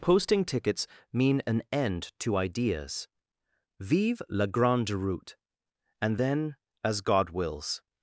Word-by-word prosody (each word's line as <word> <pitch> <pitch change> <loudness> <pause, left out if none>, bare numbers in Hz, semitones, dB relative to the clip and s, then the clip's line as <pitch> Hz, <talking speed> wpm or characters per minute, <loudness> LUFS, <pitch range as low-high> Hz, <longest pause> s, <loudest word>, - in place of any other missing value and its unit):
Posting 190 +2 +5
tickets 125 -10 -1 0.3
mean 135 +3 +4
an 115 -1 +1
end 105 - -1
to 115 -4 0
ideas. 95 - -1 0.7
Vive 200 - +2
la 100 0 +1
grande 120 +1 +3
route 95 -3 -4 0.7
and 110 +1 +1
then 145 +4 0 0.3
as 110 -2 +1
God 95 -3 +3
wills. 80 -4 -3
115 Hz, 120 wpm, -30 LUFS, 95-135 Hz, 0.7 s, Posting